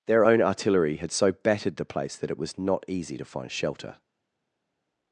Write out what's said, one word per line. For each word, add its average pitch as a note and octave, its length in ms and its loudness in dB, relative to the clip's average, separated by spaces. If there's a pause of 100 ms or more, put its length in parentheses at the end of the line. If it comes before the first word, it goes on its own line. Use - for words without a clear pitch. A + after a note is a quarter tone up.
Their A2 180 6
own A2+ 160 6
artillery F2+ 560 2
had D#2+ 160 -8
so G2 200 4
battered G#2 440 -2
the - 100 -6
place C#2 300 -8
that - 140 -8
it - 80 -6
was D#2 200 -8
not F#2+ 300 -2
easy D2+ 300 -6
to C2 80 -10
find C2 240 -12
shelter. - 480 -8 (1120)